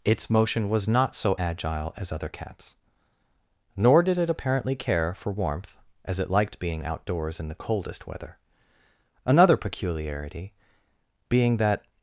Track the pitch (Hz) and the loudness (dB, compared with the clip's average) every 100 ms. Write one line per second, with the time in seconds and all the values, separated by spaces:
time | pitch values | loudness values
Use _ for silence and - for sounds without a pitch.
0 | - 107 - 113 110 117 101 110 101 120 | 2 0 2 2 2 0 0 0 2 2
1 | 131 - 104 95 87 80 80 78 78 - | 0 0 0 0 -2 -2 -4 -4 -6 -8
2 | 92 82 80 - 80 - - _ _ _ | -8 -6 -6 -8 -14 -14 -20 _ _ _
3 | _ _ _ _ _ _ _ 98 117 151 | _ _ _ _ _ _ _ 2 6 6
4 | 175 175 170 165 131 131 - 131 - 87 | 4 0 0 -2 -2 -2 -2 -4 0 0
5 | 82 92 101 101 85 76 - _ _ _ | 0 -2 -6 -2 -2 -2 -8 _ _ _
6 | - 92 - 95 107 - 87 80 76 80 | -6 -4 0 2 0 -4 -6 -4 -6 -6
7 | - 87 78 80 80 78 - 110 - - | -4 -4 -4 -6 -8 -8 -4 -4 -4 -12
8 | - - - - _ _ _ _ _ _ | -12 -12 -12 -16 _ _ _ _ _ _
9 | _ _ - 156 180 127 104 - 90 80 | _ _ 2 6 6 6 0 -4 -4 -4
10 | 76 73 73 76 95 _ _ _ _ _ | -4 -6 -8 -10 -14 _ _ _ _ _
11 | _ _ _ 123 120 113 107 104 _ _ | _ _ _ 2 2 4 2 2 _ _